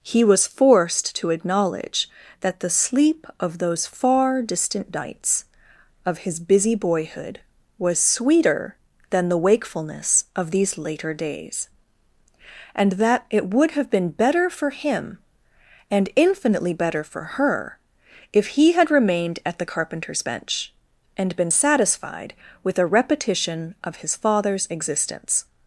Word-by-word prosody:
He 230 0 +2
was 200 -4 +6
forced 245 -11 +4
to 175 - -4
acknowledge 180 +3 -1 0.3
that 185 -1 -3
the 180 - -4
sleep 295 - +2
of 175 -1 -5
those 170 -2 -1
far 260 0 +1
distant 230 - -3
nights - - -1 0.6
of 180 -2 -3
his 175 -4 -6
busy 200 +6 +3
boyhood 170 -6 -4 0.4
was 175 -4 0
sweeter 300 +7 +3 0.4
than 180 -2 +1
the 175 - +1
wakefulness 170 -4 +2
of 180 -4 -4
these 195 0 0
later 160 0 -7
days, 155 -1 -7 1.0
and 200 -1 +2
that 230 +5 +1
it 210 -3 -1
would 305 +6 +4
have 285 -5 -3
been 190 -6 +1
better 275 - +2
for 295 -4 -4
him, 285 +1 -5 0.7
and 200 -1 +1
infinitely 255 - +2
better 165 -2 -2
for 155 - -12
her, 280 +1 -2 0.6
if 210 0 +3
he 300 +8 +5
had 345 -1 +4
remained 175 - +2
at 175 -1 -5
the 175 - -4
carpenter's 165 -1 -5
bench - - -5 0.4
and 185 -3 -3
been 175 -2 -2
satisfied 290 - +2 0.3
with 190 0 -4
a 180 - +4
repetition 195 - 0
of 170 -2 -9
his 155 - -2
father's 205 -3 0
existence. 155 -3 -1
195 Hz, 135 wpm, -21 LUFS, 170-250 Hz, 1.0 s, was